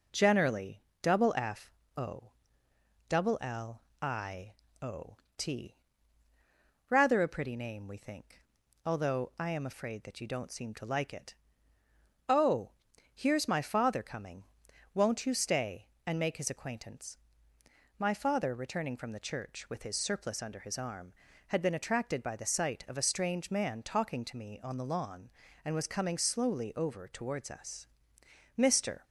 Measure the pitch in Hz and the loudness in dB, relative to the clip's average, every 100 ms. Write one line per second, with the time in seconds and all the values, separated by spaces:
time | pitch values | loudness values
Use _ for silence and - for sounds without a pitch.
0 | _ - 202 208 147 104 98 104 _ _ | _ 6 6 8 4 2 -6 -12 _ _
1 | 170 196 233 131 113 104 - _ _ - | 4 6 6 4 -2 -6 -14 _ _ -6
2 | 117 - 117 _ _ _ _ _ _ _ | -6 -6 -14 _ _ _ _ _ _ _
3 | _ 165 202 226 127 117 113 117 _ _ | _ 2 4 0 -2 -4 -6 -12 _ _
4 | 143 117 98 95 98 _ _ _ 131 90 | -2 -2 -4 -8 -12 _ _ _ -8 -6
5 | - - _ - - 123 - _ _ _ | -10 -16 _ -8 -4 -4 -8 _ _ _
6 | _ _ _ _ _ _ _ _ _ 254 | _ _ _ _ _ _ _ _ _ 6
7 | 277 220 170 - 139 120 120 107 98 101 | 8 6 4 2 -4 -4 -6 -6 -8 -10
8 | - 101 - - _ _ _ _ 165 160 | -10 -14 -16 -20 _ _ _ _ -2 2
9 | 147 131 123 - 170 160 135 - 123 110 | 2 2 -2 -4 -2 -2 -4 -6 -8 -8
10 | 104 - 113 127 - - 117 107 110 139 | -10 -12 -6 -6 -6 -8 -8 -8 -2 -2
11 | 139 110 - - _ _ _ _ _ _ | -2 -8 -14 -20 _ _ _ _ _ _
12 | _ _ - 277 302 135 95 _ _ - | _ _ 4 6 6 4 0 _ _ -20
13 | _ - 269 247 - 160 139 214 247 143 | _ 0 4 4 4 0 2 4 4 2
14 | - 113 98 90 - _ - - - 190 | -6 -10 -10 -16 -20 _ -20 -20 -6 4
15 | 208 233 262 247 - 160 110 90 - _ | 4 4 0 0 2 2 2 -6 -16 _
16 | - 165 160 160 139 127 139 113 107 104 | -4 0 0 -2 -6 -6 -8 -10 -12 -14
17 | - - _ _ _ _ - _ _ _ | -14 -16 _ _ _ _ -20 _ _ _
18 | 202 208 277 285 143 120 131 180 151 123 | -2 0 0 2 0 -2 -4 -4 -4 -4
19 | 120 107 - 135 98 - - - 110 104 | -6 -8 -6 -6 -6 -14 -10 -8 -6 -4
20 | - 202 - 107 113 101 104 113 127 98 | -2 -2 -4 -6 -8 -10 -8 -6 -6 -8
21 | 90 - - - _ 196 180 165 - 233 | -14 -20 -20 -20 _ 0 2 0 0 0
22 | 233 139 120 113 110 - 160 113 - 131 | 0 -4 -4 -4 -2 0 0 -2 -8 -2
23 | 131 - 180 180 - 196 180 113 - 208 | -2 0 0 -2 -2 -2 -2 -4 -2 -2
24 | 220 131 117 123 104 104 131 127 127 175 | 0 -4 -6 -8 -10 -10 -6 -6 -2 -2
25 | 117 90 101 _ - - 151 160 - - | -4 -10 -16 _ -20 -10 -4 -2 -2 -2
26 | 185 170 - - 247 156 110 - 160 98 | 0 0 0 2 0 0 -4 -2 -2 -4
27 | 92 - 120 143 - - - - - _ | -12 -8 -4 -4 -6 -12 -12 -14 -16 _
28 | _ _ _ - _ - 254 - - - | _ _ _ -20 _ 2 6 6 2 -8
29 | _ | _